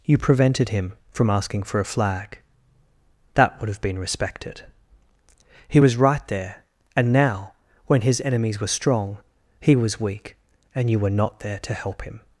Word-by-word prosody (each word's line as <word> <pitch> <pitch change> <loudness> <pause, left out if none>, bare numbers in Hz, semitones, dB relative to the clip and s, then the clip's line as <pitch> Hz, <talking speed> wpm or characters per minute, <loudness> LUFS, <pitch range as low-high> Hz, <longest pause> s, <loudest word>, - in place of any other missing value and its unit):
You 150 -3 +4
prevented 130 -4 +3
him 100 -3 -4 0.2
from 120 -3 +1
asking 100 0 -1
for 105 - -3
a 100 - -1
flag 105 -2 -3 1.0
that - - +4
would 110 - -5
have 100 +1 -8
been 95 -2 -4
respected 95 +1 -6 1.0
he 150 - +5
was 135 -5 +7
right 135 +2 +3
there 95 -3 -7 0.3
and 120 -1 +3
now 115 -9 +2 0.3
when 140 -4 +4
his 130 +1 +2
enemies 115 -6 -1
were 105 - -4
strong 100 -1 0 0.4
he 150 - +6
was 115 -2 0
weak, 105 -1 -7 0.4
and 125 -3 -1
you 110 -1 +2
were 100 -1 0
not 105 +2 -1
there 100 -1 -7
to - - -7
help - - -8
him. - - -14
110 Hz, 170 wpm, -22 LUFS, 100-130 Hz, 1.0 s, was